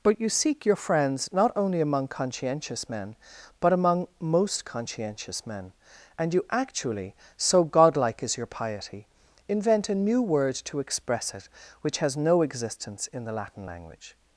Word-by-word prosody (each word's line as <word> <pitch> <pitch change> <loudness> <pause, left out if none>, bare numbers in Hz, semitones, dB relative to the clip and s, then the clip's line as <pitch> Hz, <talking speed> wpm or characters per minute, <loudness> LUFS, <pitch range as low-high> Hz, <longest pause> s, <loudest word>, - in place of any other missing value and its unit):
But 210 0 +4
you 225 -1 0
seek 295 +5 +2
your 205 -1 +5
friends 140 -8 0
not 205 +6 +4
only 195 -5 +1
among 140 -3 0
conscientious 130 -1 -5
men, 105 -2 -8 0.4
but 175 +1 +5
among 180 -1 +3
most 170 +4 +1
conscientious 110 -5 -7
men. 100 -5 -11 0.4
And 165 +1 -2
you 180 - +2
actually, 115 - -3 0.2
so 185 -2 +5
godlike 150 -7 +5
is 120 -2 -1
your 120 -2 -6
piety, 105 -2 -8 0.4
invent 210 0 +2
a 205 - +1
new 215 +6 +2
word 140 - +1
to 145 - -5
express 120 -3 -2
it 100 -1 -15 0.3
which 150 - -1
has 145 -4 0
no 165 +3 +4
existence 115 -7 -5
in 125 -3 -11
the 110 - -7
Latin 100 -2 -9
language. 85 -2 -16
140 Hz, 160 wpm, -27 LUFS, 115-180 Hz, 0.4 s, your